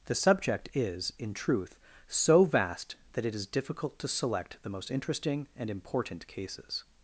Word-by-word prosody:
The - - -1
subject 195 0 +4
is 90 -9 -1
in 105 -4 -6
truth 95 -2 -1 0.3
so 165 +4 +8
vast 95 - 0 0.2
that 120 - -2
it 115 - -2
is 100 -2 -4
difficult 100 - -4
to - - -5
select - - -2
the - - -8
most 95 +2 -7
interesting 145 +1 -2
and 115 -3 -5
important 90 -3 -5
cases. 95 -1 -7
110 Hz, 160 wpm, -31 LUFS, 95-145 Hz, 0.3 s, so